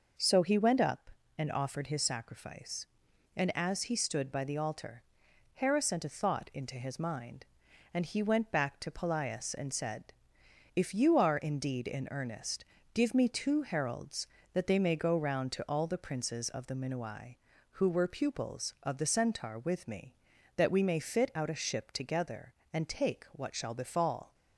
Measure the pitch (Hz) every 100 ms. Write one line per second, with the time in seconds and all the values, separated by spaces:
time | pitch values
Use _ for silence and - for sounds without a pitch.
0 | _ _ - 190 180 208 226 262 156 127
1 | - - _ - 151 - 139 - 139 147
2 | - 123 - 117 - - - - - _
3 | _ _ _ - 180 - 175 196 - 233
4 | - 156 135 135 135 147 156 156 - 117
5 | _ _ _ _ _ - 262 294 - 170
6 | 151 - 202 156 - - 127 127 131 -
7 | 165 143 120 139 - _ _ - - 175
8 | 165 208 208 220 220 160 139 - 170 -
9 | 170 156 131 113 - - 139 - 123 113
10 | - _ _ _ - - - - 180 196
11 | 294 320 175 147 156 143 143 127 120 139
12 | 135 139 123 107 - - - _ _ -
13 | 226 254 240 - 277 294 277 160 127 127
14 | 147 - - _ _ 180 180 190 185 160
15 | 170 170 147 135 131 - - 147 165 175
16 | - 131 - 117 117 123 127 131 131 127
17 | 113 107 117 123 _ _ _ - 190 170
18 | 175 - 294 - 113 127 - - 151 135
19 | 151 226 226 214 113 110 139 180 - 101
20 | 131 _ _ _ _ - 170 190 190 160
21 | - 233 262 160 151 151 - 113 - -
22 | 127 160 170 110 - _ _ 160 156 -
23 | 254 - - - 131 - 117 117 127 175
24 | 165 117 - _ _